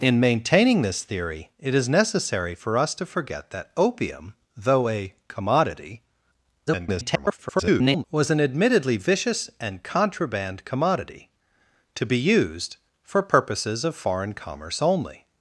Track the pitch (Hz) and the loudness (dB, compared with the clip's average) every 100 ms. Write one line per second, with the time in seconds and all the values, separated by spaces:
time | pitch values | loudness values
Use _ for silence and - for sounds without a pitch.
0 | 131 120 123 117 113 175 254 220 104 - | 4 4 4 2 4 4 6 4 0 -2
1 | - 98 85 78 - _ 135 135 123 156 | -6 -6 -6 -8 -14 _ 0 0 4 2
2 | 214 196 - 101 87 87 113 113 151 - | 2 -2 -2 -2 -4 -6 -2 0 0 -4
3 | 180 180 139 73 - 95 - - 214 240 | -6 -8 -6 -10 -10 -12 -8 0 0 0
4 | 92 69 82 - _ - 104 135 117 107 | -6 -6 -16 -20 _ -4 2 2 2 -2
5 | 95 _ _ - 98 139 139 - 76 113 | -6 _ _ -6 0 2 2 -4 -14 -18
6 | _ _ _ _ _ _ - 95 85 92 | _ _ _ _ _ _ -4 -4 -2 -4
7 | - - - - - - 98 160 131 139 | -2 -2 -2 -4 -4 0 2 4 4 2
8 | - 151 143 151 147 135 226 233 131 113 | 0 -2 2 2 2 2 2 2 2 0
9 | 95 190 247 220 - _ 110 95 - 175 | 0 0 0 -4 -8 _ -8 -8 -4 0
10 | 208 - 151 104 95 95 - 131 165 170 | 0 0 -4 -2 -4 -8 -6 -2 0 0
11 | 82 - _ _ _ _ _ _ _ - | -4 -14 _ _ _ _ _ _ _ -8
12 | 117 123 143 220 92 82 - - _ _ | -2 0 4 2 2 -4 -10 -12 _ _
13 | _ 196 190 139 - - 110 113 160 151 | _ -2 4 4 4 -4 -4 -2 -4 -4
14 | 104 92 98 104 - 71 80 - 156 190 | -2 -2 -4 -8 -12 -12 -10 0 2 2
15 | 87 67 _ _ | -2 -12 _ _